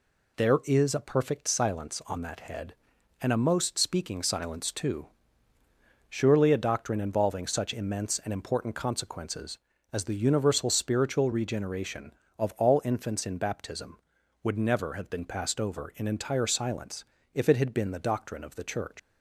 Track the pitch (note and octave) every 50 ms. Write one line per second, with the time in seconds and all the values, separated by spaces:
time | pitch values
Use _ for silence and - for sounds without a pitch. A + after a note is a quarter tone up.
0 | _ _ _ _ _ _ _ - A2+ A2+ B2+ D3+ - - C3+ C#3 C#3+ C#3 - -
1 | - - - C3+ B2+ - D3 - _ - - - B2 A2 F2+ E2 D2+ - - -
2 | - - F#2 F2 E2+ E2 D#2+ - - - E2+ D2+ D#2 D#2+ - _ _ _ _ _
3 | _ _ _ _ - B2+ A#2+ A2+ A#2+ D#3 F3 F3+ F3 - _ - - - - F#3
4 | F3 - G2 F2+ F2 - G#2 E2+ E2+ E2+ D#2+ E2 - - - - - C#3+ F2+ D2+
5 | D2 - _ _ _ _ _ _ _ _ _ _ _ _ _ _ _ _ _ _
6 | _ _ - - - C3 D3 D3+ D3+ D3+ D3+ A#2 G#2+ A#2 A2+ A#2 _ - A2 G#2+
7 | G2+ G2+ F#2+ G#2 G#2 G2+ G2 F#2 F2+ - - - G2+ - - A#2 G2+ G2 G2+ G2+
8 | G#2 G2+ - - - A2+ G#2 F#2+ - - B2+ B2 - A#2 G#2 - - B2 A#2 -
9 | - - - - D#2+ - - - - - - _ _ _ _ _ _ _ - G#2+
10 | F2+ - G#2 G2 A2 C3 D3 D3 C3+ C#3+ C#3 - - A#2+ - - - - A#2+ B2
11 | C3+ C3 - C#3+ C3+ C3 A#2 A#2 A2+ - A#2 G#2+ G2+ F#2 F#2 F#2+ F#2+ - - -
12 | C#2 - _ _ _ _ _ - A2 G#2 - - A2+ A#2+ C#3 D3 - B2+ B2 A2+
13 | - A#2+ G#2+ - - G2+ F#2 F2+ G#2 G2+ G2+ - - - E2 - - - - _
14 | _ _ _ _ _ _ _ _ - A2+ G#2 G#2+ A2 A2+ B2 A2 F#2+ D#2 C#2+ G2
15 | F#2 _ - F2 F2 - - G2 F2 - - - A2 G2+ F2+ - C#2+ - - -
16 | A2 G#2+ G#2+ G#2+ - - C#3 C3 A#2+ - - - A#2+ B2 A2 - - - - -
17 | - _ _ _ _ _ _ - B2+ - D3 B2 C3+ B2 A2 A#2 G#2+ F#2+ F#2 F2
18 | - A#2 G#2+ G#2+ - - - D2 D2 D2+ - - F2 - - B2 F#2 - - -
19 | _ _ _ _